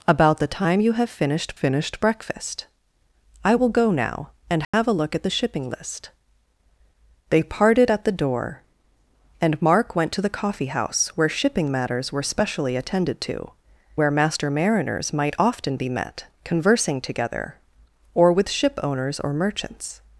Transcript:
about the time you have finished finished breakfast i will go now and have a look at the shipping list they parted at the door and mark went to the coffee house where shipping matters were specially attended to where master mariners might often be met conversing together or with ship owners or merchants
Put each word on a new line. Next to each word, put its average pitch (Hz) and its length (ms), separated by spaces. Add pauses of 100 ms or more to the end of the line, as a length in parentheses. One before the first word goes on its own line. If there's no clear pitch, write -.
about 156 320
the 151 80
time 180 340
you 226 120
have 233 180
finished 151 440
finished 139 460
breakfast - 680 (760)
i 208 120
will 247 140
go 226 220
now 139 380 (180)
and 165 140
have 220 260
a 233 60
look 156 220
at 165 80
the 190 80
shipping 139 400
list - 400 (1200)
they 160 100
parted 226 480
at 214 160
the 220 60
door 127 500 (800)
and 156 200
mark 175 340
went 165 180
to - 80
the 196 80
coffee 202 380
house 135 480
where 156 140
shipping 175 420
matters 127 420
were 139 100
specially 139 540
attended 165 440
to - 320 (440)
where 147 140
master 151 400
mariners 156 600
might 147 280
often 185 360
be 127 140
met - 380 (160)
conversing 170 580
together - 560 (560)
or 175 180
with 190 180
ship - 340
owners 139 360
or 143 140
merchants - 680 (160)